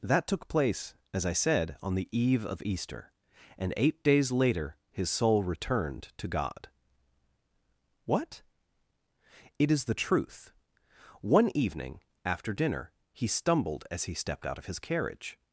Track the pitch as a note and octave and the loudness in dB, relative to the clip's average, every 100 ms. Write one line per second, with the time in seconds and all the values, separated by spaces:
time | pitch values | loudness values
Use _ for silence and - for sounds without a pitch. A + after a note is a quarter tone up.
0 | G2+ D#3 - F#3+ - D#3+ C3+ F#2+ - _ | 2 0 2 -4 0 2 2 0 -8 _
1 | _ F#2+ F2 F2 D#3 C3+ E2 - F#2+ F#2 | _ -2 0 0 2 2 0 -4 -2 -2
2 | F2+ A#2 A#2+ B2+ G#2+ F#2 G#2 F#2 - B1 | -2 0 2 2 -2 -6 -2 -4 -4 -10
3 | - _ _ _ - - F#2 - C#3+ - | -12 _ _ _ -20 -4 -2 2 2 4
4 | D3 C#3+ C3 B2 C3 F2+ C#2+ - _ - | 4 4 4 2 2 2 -4 -8 _ -4
5 | F2+ - A2+ G#2+ F2+ E2 - B2 D#2 B1 | -4 2 4 4 2 -4 -2 0 0 -6
6 | - - F2 E2 C#2 - - _ _ _ | -14 -10 -4 -4 -4 -8 -20 _ _ _
7 | _ _ _ _ _ _ _ _ _ _ | _ _ _ _ _ _ _ _ _ _
8 | - E3 E4 - _ _ _ _ _ _ | -2 -2 -2 -14 _ _ _ _ _ _
9 | _ _ _ - - _ D3 D3+ - A2 | _ _ _ -20 -20 _ 2 2 0 -4
10 | - E3+ - - - _ _ _ _ _ | 0 0 -2 -12 -20 _ _ _ _ _
11 | - - G2+ E3 A#3 D3+ A2 D#2 C2 - | -20 -10 4 4 4 2 0 -2 -10 -12
12 | _ _ F#2+ F2 - G2 D#3 D2+ - _ | _ _ -4 -4 -4 -2 -2 -2 -8 _
13 | _ - A2+ - - E3 E2 D2+ - F2 | _ -6 -4 -2 2 2 0 -6 -8 -8
14 | - F2 - D2 C#2 D2 - F2+ - E3 | -6 -6 -6 -6 -6 -8 -8 -10 -4 -2
15 | D2+ - - - _ | -2 -6 -16 -16 _